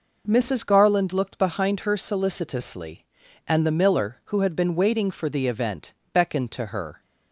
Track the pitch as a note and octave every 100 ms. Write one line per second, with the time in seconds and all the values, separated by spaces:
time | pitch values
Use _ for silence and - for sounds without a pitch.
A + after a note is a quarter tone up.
0 | _ _ G#3 A3+ - C4 - G3 G#3 G#3
1 | F#3+ F#3 G3 _ F#3 - G3 G3+ G#3 G#3
2 | - G3 F#3+ - F3 B2 - F#2+ E2 D#2+
3 | _ _ - - - D#3+ D#3 D#3+ G3 D#3
4 | G#2 - - G3+ G3 D#3+ F3 E3 G3+ A3+
5 | G3 - D3+ C#3 B2+ A2 A2+ E2+ - _
6 | _ F3+ F3 C#3+ B2 - G#2+ G#2+ D#2+ -
7 | _ _ _